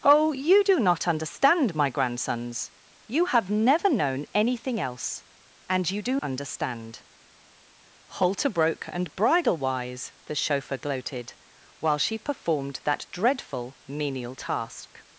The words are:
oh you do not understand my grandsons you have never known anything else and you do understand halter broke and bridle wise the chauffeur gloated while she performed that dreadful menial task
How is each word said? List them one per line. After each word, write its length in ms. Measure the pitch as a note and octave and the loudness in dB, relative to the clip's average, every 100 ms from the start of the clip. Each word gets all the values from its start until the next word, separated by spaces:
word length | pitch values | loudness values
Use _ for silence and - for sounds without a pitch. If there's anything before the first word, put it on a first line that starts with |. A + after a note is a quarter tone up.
oh 280 | - D4+ D#4 | 8 6 6
you 320 | C4 D4 G4+ | 0 4 6
do 160 | G4+ F#4 | 6 4
not 280 | G3 E3+ - | 4 2 0
understand 680 | D#3+ D#3 - C#4 F4 A#3+ | -2 -4 2 4 4 2
my 160 | D3+ C#3+ | 2 0
grandsons 800 | C3+ B2 A#2+ - A#2 A#2+ A#2 - _ _ - | 2 -2 -2 -4 -4 -4 -8 -10 _ _ -20
you 200 | - C4+ | -6 -2
have 260 | F4 A#3+ F#3 | 2 0 2
never 360 | G#3 A#3 D#4+ G4+ | 2 4 4 4
known 380 | A#3 C#3+ C3 D3+ | 2 2 -2 -2
anything 460 | G#3 A3+ B3 C4+ A3+ | 0 0 0 -4 -2
else 460 | C3+ B2 - - - - _ - - | -4 -6 -10 -10 -16 -20 _ -20 -2
and 220 | F#3 F3+ | -2 0
you 120 | G3+ | -2
do 200 | G#3 C4+ | -2 -2
understand 840 | C#3 C3 C#3 - C#3 A#2 A2+ A2+ - - - _ _ _ _ _ - _ _ | -2 -4 -6 -4 -4 -4 -10 -14 -20 -20 -20 _ _ _ _ _ -20 _ _
halter 420 | - F#3 G3 C4+ | 0 0 2 -2
broke 380 | E3+ D#3+ - - | 2 0 0 -6
and 240 | F3 F3+ | -6 -6
bridle 420 | - A3+ E4+ C4+ E3 | 0 2 2 2 0
wise 540 | C3+ B2+ B2 B2 - - | -2 -2 -6 -10 -14 -16
the 100 | - | -8
chauffeur 420 | D3 - C#3 - C3+ | -6 -2 -2 -2 -6
gloated 580 | D3 C3+ - B2+ A#2 - - - - - | -4 -4 -4 -8 -10 -16 -20 -20 -20 -2
while 180 | D#3+ D3 | 0 2
she 220 | - A3 | 0 -4
performed 600 | - C#4 - D3+ C#3 C3+ | -4 -4 0 0 -2 -4
that 240 | - D3 - | -2 -2 -6
dreadful 640 | F3 A3 C#4 - B2+ B2 - - | -2 0 0 -6 -8 -8 -12 -10
menial 480 | C#3+ D3 C3 A#2+ | -6 -4 -4 -8
task 680 | C3 - C#3+ A2+ - - - - | -10 -4 -4 -4 -12 -18 -20 -20